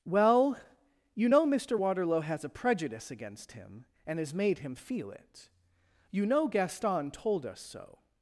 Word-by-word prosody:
"Well, 230 Hz, +8 st, +5 dB, 0.5 s
you 235 Hz, +2 st, +1 dB
know 290 Hz, +5 st, +7 dB
Mister 260 Hz, -5 st, 0 dB
Waterlow 185 Hz, -5 st, +1 dB
has 155 Hz, -1 st, -6 dB
a 145 Hz, -, -8 dB
prejudice 150 Hz, -, -2 dB
against 105 Hz, -1 st, -14 dB
him 110 Hz, +2 st, -19 dB, 0.2 s
and 160 Hz, +1 st, -5 dB
has 155 Hz, -2 st, -5 dB
made 195 Hz, +1 st, 0 dB
him 135 Hz, -3 st, -10 dB
feel 230 Hz, -, -8 dB
it. -, -, -20 dB, 0.6 s
You 200 Hz, +1 st, -1 dB
know 295 Hz, +8 st, +2 dB
Gaston 185 Hz, -, -1 dB
told 200 Hz, +3 st, -3 dB
us -, -, -13 dB
so." -, -, -16 dB
190 Hz, 160 wpm, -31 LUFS, 150-230 Hz, 0.6 s, know